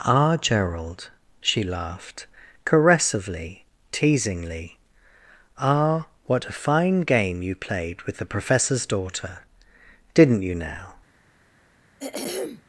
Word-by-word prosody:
"Ah, 145 +6 +4
Gerald," 90 - -2 0.3
she 115 - +2
laughed, 90 -1 -8 0.4
caressively, 100 - +3 0.2
teasingly, 85 - -1 0.8
"Ah, 155 +3 +2 0.2
what 125 0 -1
a - - -10
fine 175 +5 +2
game 100 - +1
you 95 +1 -5
played 85 -3 -7
with - - -7
the - - -8
Professor's 130 -1 +1
daughter, 95 -3 -6 0.7
didn't 125 -11 +7
you 90 -1 -4
now?" 80 -3 -10
105 Hz, 95 wpm, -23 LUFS, 90-145 Hz, 0.8 s, didn't